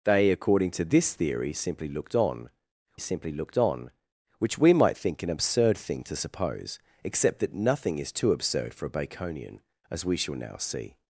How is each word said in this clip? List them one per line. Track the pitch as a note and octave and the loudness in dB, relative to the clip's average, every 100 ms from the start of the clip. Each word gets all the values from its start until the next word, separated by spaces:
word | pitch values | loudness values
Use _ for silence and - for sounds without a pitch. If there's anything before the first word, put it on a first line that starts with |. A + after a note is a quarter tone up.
They, | - G2+ G2+ | 4 6 6
according | F2+ - G2 F#2 | 4 4 4 2
to | - | -2
this | E2 D#3 - | 2 2 2
theory, | - D#2+ A#1+ C2 | -2 -2 -2 -4
simply | D2+ - D#2 D#2 | -4 -6 -6 -6
looked | C#2+ - | -6 -2
on | A#2+ G2 A#1+ A#1 _ _ _ _ - | 0 0 -2 -12 _ _ _ _ -16
simply | - E2+ E2 | -6 -6 -4
looked | D2 D#2 - | -6 -4 2
on; | A2 B1+ B1 _ _ _ _ _ | 2 0 -10 _ _ _ _ _
which | A2+ - | -4 4
we | D#3+ | 6
might | F3 G#2+ - | 8 4 4
think | F#2+ D2+ | -4 -2
an | E2+ | -4
absurd | D#2 - - A#2 G2+ | -2 0 4 4 2
thing | - C2+ | -2 -6
to | - D2 | -6 -8
suppose, | - - F2 G#1 G1+ - _ _ | -8 -4 -4 -4 -10 -14 _ _
except | - - G#2+ - | -6 0 0 2
that | - | -4
nothing | F#2 A2+ C#3+ F#2+ D2+ | 0 0 0 -2 -4
is | C#2+ | -6
too | - A#2 | 0 0
absurd | D#2+ - C#2+ A#1 | 2 0 -4 -6
for | - D2 | -8 -6
a | |
Baconian, | D2+ C#2+ - F2+ D#2 G#1+ - _ _ _ | -4 -6 -6 -8 -8 -10 -16 _ _ _
as | E2+ | -6
we | F2+ F2 | -2 -2
shall | - C2 | -2 -6
now | A1+ G1+ | -8 -10
see. | - B1+ A1 _ _ | -8 -8 -10 _ _